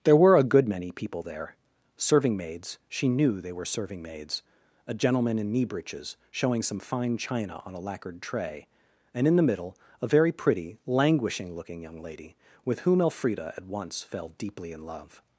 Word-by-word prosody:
There 155 -2 +9
were 185 +4 +10
a 140 - +8
good 135 0 +6
many 90 -3 -4
people - - -8
there: - - -10 0.4
serving 140 -7 +4
maids, 85 -2 -9
she 140 - -1
knew 125 -5 +3
they 90 0 -9
were 90 -1 -4
serving 100 -5 -7
maids, 80 -2 -7 0.5
a 120 - -5
gentleman 120 0 +2
in 105 -1 -3
knee 125 +2 +2
breeches 105 - -9
showing 120 -4 0
some 100 -2 -2
fine 120 +1 -3
china 105 -11 -5
on 95 - -13
a - - -9
lacquered 95 -2 -9
tray, - - -6 0.5
and 125 +4 +2
in 165 - +6
the 175 -3 +6
middle 90 -1 -3 0.2
a - - -2
very 155 +3 +6
pretty, 90 - -1
languishing 130 - +2
looking 85 0 -11
young 80 0 -14
lady 80 -2 -14 0.3
with 120 -3 -2
whom 180 0 +4
Elfrida 130 -9 -1
at - - -12
once 100 -3 -7
fell 80 -1 -9
deeply 100 -5 -9
in 80 0 -13
love. 80 0 -14
105 Hz, 185 wpm, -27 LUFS, 90-130 Hz, 0.5 s, were